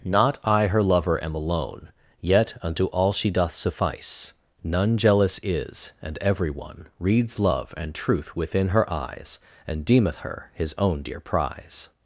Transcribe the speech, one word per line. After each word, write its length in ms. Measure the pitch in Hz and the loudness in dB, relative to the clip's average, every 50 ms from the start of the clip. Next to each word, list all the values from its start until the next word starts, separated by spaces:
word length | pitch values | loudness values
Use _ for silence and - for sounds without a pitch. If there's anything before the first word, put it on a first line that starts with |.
| - | -4
Not 360 | 92 92 101 117 135 143 - - | 2 4 4 4 4 2 -2 0
I 240 | 107 107 107 107 | 2 2 4 4
her 140 | 95 95 110 | 4 4 2
lover 420 | 101 95 90 87 78 87 82 - - | 4 4 4 4 4 2 0 0 -2
am 120 | 80 78 | -4 -6
alone, 540 | 78 78 80 87 82 73 57 - - - - _ _ _ _ _ _ | -4 -2 -2 0 -2 -2 -4 -8 -14 -16 -20 _ _ _ _ _ _
Yet 340 | - 87 95 104 113 - - - | 0 4 4 4 4 2 -4 -6
unto 240 | - 82 80 - 95 | -6 -6 0 0 -2
all 260 | - - 90 92 98 98 | 0 2 0 0 2 0
she 180 | - - 107 | 0 -2 0
doth 240 | 87 92 87 85 - | 2 0 0 0 -2
suffice, 800 | - - - - - 98 80 - - - - - - - - - _ _ _ _ _ - | -4 -4 -4 -2 0 -2 -2 -2 -6 -6 -6 -4 -4 -6 -8 -12 _ _ _ _ _ -6
None 340 | 82 80 90 98 110 117 | -2 0 0 2 2 0
jealous 420 | 110 - 107 101 101 101 92 - - | 4 4 6 6 6 4 2 2 -2
is, 500 | - 95 90 76 - - - - - - _ _ | -4 -2 -4 -4 -4 -6 -8 -10 -10 -10 _ _
and 160 | - - 78 - | -10 -10 -8 -2
every 320 | - 98 98 - 90 78 | 0 0 0 0 -2 -2
one 360 | 69 71 76 78 - - - - _ _ | -2 -6 -10 -14 -16 -18 -20 -20 _ _
Reads 400 | 85 95 107 120 120 113 - - | 0 2 2 2 2 0 -2 0
love 340 | 101 92 71 65 - - - | 2 2 2 0 -4 -8 -10
and 200 | 71 80 80 78 | -10 -8 -8 -8
truth 400 | - - - 113 76 71 - - | -4 0 0 0 0 0 -6 -6
within 340 | 85 80 - - 95 95 92 | -6 -4 -2 0 0 0 2
her 220 | 90 110 - - | 2 2 2 2
eyes, 480 | 85 76 65 - - - - - - - _ _ - - _ | -2 -6 -6 -8 -12 -12 -10 -10 -10 -10 _ _ -20 -16 _
And 180 | - 80 78 76 | -8 -6 -6 2
deemeth 340 | - 120 127 107 82 - | 4 4 6 4 2 -2
her 340 | - - - - - - - _ | -4 -10 -10 -12 -12 -14 -18 _
his 220 | - 82 78 - | -4 -4 -4 0
own 240 | - 101 98 82 73 | 0 0 0 0 -2
dear 180 | 71 65 62 - | -6 -8 -10 -10
prize. 720 | _ - - 85 73 - - - - - - - - - _ _ _ | _ -2 0 0 0 -2 -6 -10 -14 -10 -10 -10 -10 -12 _ _ _